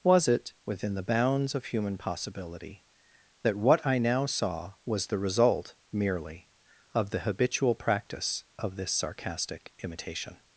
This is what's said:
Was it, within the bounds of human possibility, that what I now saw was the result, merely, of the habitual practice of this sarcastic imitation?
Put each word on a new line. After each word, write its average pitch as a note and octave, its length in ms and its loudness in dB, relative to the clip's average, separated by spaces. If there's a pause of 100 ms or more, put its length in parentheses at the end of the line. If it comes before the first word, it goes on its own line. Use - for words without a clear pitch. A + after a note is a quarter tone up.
Was F3+ 240 6
it, - 260 2 (100)
within G2+ 300 -2
the G2 80 -2
bounds C3 540 0
of B2+ 100 -6
human G#2 320 -2
possibility, E2+ 880 -8 (560)
that G#2 140 4
what B2 280 6
I C3 140 2
now B2 280 2
saw F2+ 480 -4 (120)
was G#2+ 220 -2
the G#2 100 -2
result, G2 560 4 (180)
merely, F#2 580 -2 (440)
of G#2 160 0
the F#2 100 -2
habitual A#2+ 540 0
practice - 720 -2 (120)
of F#2+ 200 -4
this F#2+ 160 -6
sarcastic - 920 -6
imitation? E2+ 560 -10 (180)